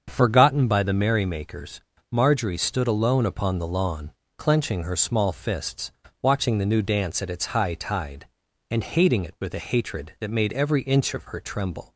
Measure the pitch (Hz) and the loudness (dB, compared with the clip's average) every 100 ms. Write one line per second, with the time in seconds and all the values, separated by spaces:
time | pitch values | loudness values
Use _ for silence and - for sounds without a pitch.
0 | - - 120 120 139 139 123 101 98 98 | -10 2 4 6 6 6 2 2 2 2
1 | 104 113 95 80 76 73 73 - _ _ | 2 2 0 -4 -8 -12 -12 -16 _ _
2 | _ 120 135 147 110 87 - 131 120 107 | _ 2 4 4 0 -2 -2 0 0 2
3 | 113 131 107 - 98 90 85 90 95 78 | 2 2 2 0 0 0 -2 0 0 -2
4 | 78 _ _ - - 156 - 95 85 90 | -8 _ _ -4 2 2 2 -4 -2 -2
5 | - 117 101 - - 87 - - - _ | 0 2 0 -2 -4 -4 -6 -10 -14 _
6 | - _ 127 139 - 107 98 110 104 104 | -20 _ 0 2 0 0 2 2 2 0
7 | 92 - 92 87 - 117 95 82 - 101 | -2 -4 -6 -6 -4 0 -2 -4 -4 -4
8 | 76 69 - _ _ _ _ 117 - 165 | -4 -12 -18 _ _ _ _ -4 -2 2
9 | 180 110 85 _ 90 85 - 123 - 80 | 2 2 -2 _ -8 -8 -2 -2 -2 -8
10 | 73 - 104 113 107 135 143 147 - 135 | -10 -10 -4 0 0 0 0 0 2 2
11 | - 127 - 107 - 110 95 82 - | 2 -8 -8 -10 -8 -4 -4 -4 -12